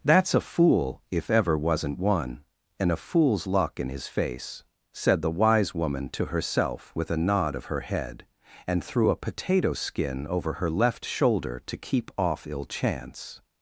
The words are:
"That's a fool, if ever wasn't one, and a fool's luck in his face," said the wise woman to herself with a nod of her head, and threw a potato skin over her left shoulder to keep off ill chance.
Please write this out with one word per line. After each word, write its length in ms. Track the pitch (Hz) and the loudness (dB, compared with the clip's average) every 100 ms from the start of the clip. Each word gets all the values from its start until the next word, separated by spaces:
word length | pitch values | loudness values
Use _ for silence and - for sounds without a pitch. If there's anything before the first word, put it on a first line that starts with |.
"That's 300 | 135 175 180 | 6 4 4
a 80 | - | 0
fool, 640 | - - 170 104 67 - _ | 0 4 6 6 2 -6 _
if 180 | 87 - | -4 2
ever 280 | 113 90 78 | 2 4 2
wasn't 420 | 80 78 71 71 | 2 0 0 -2
one, 480 | 95 92 65 62 _ _ _ _ | 0 0 -2 -10 _ _ _ _
and 100 | 92 | 0
a 40 | |
fool's 540 | 82 - 170 151 101 95 | 0 0 2 2 2 0
luck 320 | 95 80 - | 0 0 -2
in 100 | 65 | -6
his 160 | 67 - | -6 -6
face," 540 | - 76 64 - - _ _ _ | -4 -2 -4 -12 -16 _ _ _
said 300 | - - 92 | -2 2 2
the 80 | 82 | 0
wise 440 | 82 110 110 101 | 2 4 4 2
woman 360 | 82 80 69 67 | 0 -2 -2 -4
to 160 | - 90 | -4 -2
herself 680 | 82 - - 80 60 - | -2 -2 -2 -2 -4 -8
with 160 | - 82 | -6 -2
a 60 | 80 | 0
nod 400 | 90 101 78 67 | 2 2 0 -4
of 100 | - | -6
her 140 | 71 | -6
head, 440 | - 95 62 57 - _ _ - - | -4 -4 -4 -10 -20 _ _ -12 -2
and 160 | 90 | -2
threw 260 | - 123 113 | 0 2 2
a 60 | - | 2
potato 580 | - - - 185 113 | -4 -6 0 2 2
skin 540 | 69 - - 73 65 73 | -2 -6 -4 -2 -2 -2
over 260 | 90 78 | -2 -2
her 160 | 73 85 | -2 -2
left 340 | 82 120 - | 2 0 0
shoulder 580 | - - 131 104 69 62 - | -10 2 2 2 -2 -8 -10
to 100 | - | -10
keep 360 | - 127 - - | -2 -2 -2 -2
off 280 | 90 78 73 | 0 -2 -4
ill 180 | 71 | -6
chance. 760 | 71 - 120 73 64 - - - _ _ | -6 -2 -2 -2 -8 -14 -16 -18 _ _